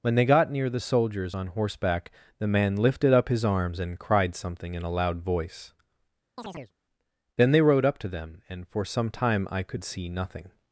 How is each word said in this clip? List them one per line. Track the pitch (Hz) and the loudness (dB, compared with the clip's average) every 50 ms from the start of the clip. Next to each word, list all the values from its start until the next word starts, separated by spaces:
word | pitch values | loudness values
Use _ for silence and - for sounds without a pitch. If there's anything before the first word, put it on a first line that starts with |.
When | - 120 117 | 0 2 2
they | 120 123 | 2 4
got | 120 139 160 165 - | 6 6 4 4 2
near | 143 139 135 | -2 -2 -2
the | 127 120 120 | -2 -4 -4
soldiers | - - 135 120 113 110 104 98 92 90 92 | -4 0 2 2 2 0 -2 -4 -6 -4 -4
on | 95 95 | -6 -6
horseback | 92 87 113 107 104 - - - 92 87 87 _ - _ - - _ _ | -6 -4 -2 -2 -4 -2 -2 -2 0 0 -2 _ -10 _ -20 -20 _ _
the | _ 107 | _ -2
man | 107 101 101 101 98 98 | 0 2 2 2 2 2
lifted | 101 113 131 131 - - 135 | 2 2 2 2 2 4 6
up | 131 123 120 | 6 4 4
his | - 127 113 113 | 2 -2 0 2
arms | 107 98 95 90 87 87 92 | 2 2 2 0 -2 -4 -6
and | 90 85 87 - | -6 -6 -8 -12
cried | - - 110 101 95 90 87 | -2 2 2 2 2 0 -4
something | - - 90 85 - - 87 87 | -6 -10 -10 -10 -8 -10 -8 -8
in | 87 87 | -6 -4
a | 85 | -4
loud | 87 90 90 90 87 85 | -2 0 0 0 -2 -4
voice. | 87 92 90 85 80 85 - - - - _ _ _ _ _ _ _ _ _ _ _ _ _ - 226 208 170 160 127 _ _ _ _ _ _ _ _ _ _ _ _ _ _ | -2 -2 -2 -2 -2 -6 -10 -18 -20 -20 _ _ _ _ _ _ _ _ _ _ _ _ _ -16 -14 -12 -12 -14 -14 _ _ _ _ _ _ _ _ _ _ _ _ _ _
Then | - 120 131 | 4 4 6
they | 143 160 | 6 6
rode | 156 151 143 135 127 | 6 6 6 6 4
up | 139 143 - | 2 0 -2
to | - 95 | -8 -8
them, | 87 82 80 82 80 - _ | -8 -8 -10 -10 -14 -18 _
and | _ 92 90 87 _ | _ -12 -12 -12 _
for | - 107 95 | -6 -6 -6
some | - - 123 113 110 | -2 -2 -2 -2 -2
time | - - 127 120 110 101 98 - | -4 -2 0 0 0 0 -2 -2
I | - 95 95 | -4 -6 -6
could | - - 95 - | -6 -8 -10 -10
see | - - 95 90 | -10 -10 -8 -8
nothing. | 85 87 92 92 - - 87 87 92 _ _ _ _ | -6 -4 -6 -6 -6 -8 -16 -16 -16 _ _ _ _